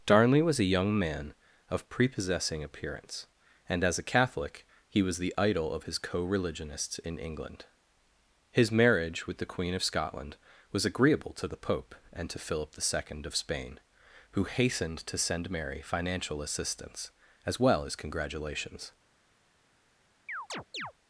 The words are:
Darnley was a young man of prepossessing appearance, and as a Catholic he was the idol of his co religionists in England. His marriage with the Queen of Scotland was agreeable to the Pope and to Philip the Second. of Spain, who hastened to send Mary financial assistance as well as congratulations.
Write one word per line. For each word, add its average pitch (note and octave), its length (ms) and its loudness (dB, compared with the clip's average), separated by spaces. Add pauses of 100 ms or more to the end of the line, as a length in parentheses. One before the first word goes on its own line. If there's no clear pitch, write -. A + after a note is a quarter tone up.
Darnley A#2+ 360 8
was D#3+ 180 2
a F#2+ 120 6
young G2 260 4
man D2+ 360 -2 (360)
of - 180 -4
prepossessing F#2 760 0
appearance, - 640 -10 (420)
and F2+ 140 2
as F2+ 160 2
a - 40 -8
Catholic - 640 0 (240)
he G#2 120 4
was F#2 180 0
the F2+ 180 -2
idol F#2 340 2
of D#2+ 120 -6
his E2 160 -6
co - 240 -4
religionists E2+ 760 -4
in E2 200 -8
England. D2+ 460 -10 (840)
His A2+ 220 4
marriage A2 560 4
with F#2 120 -8
the F2+ 60 -4
Queen F2 280 -4
of F#2 100 -2
Scotland C#2+ 540 -4 (340)
was G2 140 0
agreeable A#2+ 480 4
to - 160 -6
the - 80 -8
Pope - 380 -4 (180)
and F2 160 -6
to - 100 -8
Philip D#2 340 -4
the - 80 -10
Second. D2+ 440 -4
of D2 100 -8
Spain, C2 460 -6 (500)
who G2 140 0
hastened F2+ 540 0
to - 180 -8
send E2+ 340 -2
Mary D2+ 300 -6
financial F2 600 -4
assistance - 680 -8 (340)
as - 140 -2
well A#2 240 4
as C2+ 140 -8
congratulations. D2+ 960 -6 (2250)